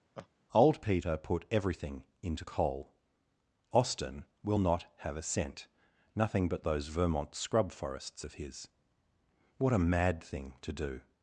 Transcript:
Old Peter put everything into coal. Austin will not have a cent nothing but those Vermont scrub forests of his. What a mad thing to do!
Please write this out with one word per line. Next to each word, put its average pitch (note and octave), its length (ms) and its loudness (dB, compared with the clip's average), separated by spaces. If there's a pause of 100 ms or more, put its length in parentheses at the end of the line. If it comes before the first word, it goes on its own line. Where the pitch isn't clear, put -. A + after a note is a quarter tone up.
(520)
Old C#3 300 6
Peter F2+ 340 0
put E2+ 360 -4
everything E2+ 500 -2 (200)
into D#2 220 -4
coal. C#2+ 520 -2 (800)
Austin D2 500 0 (180)
will G#2 180 2
not F2 280 4 (120)
have D2 180 -6
a D#2 60 -6
cent - 460 -4 (500)
nothing G#2 300 2
but E2+ 160 -2
those D2+ 240 0
Vermont D#2 480 0
scrub G2+ 380 0
forests - 500 -10
of D2 120 -12
his. - 360 -12 (880)
What C3 160 2
a G2+ 60 4
mad F2 420 4
thing C2+ 400 -10
to - 100 -8
do! C#2+ 320 -6 (200)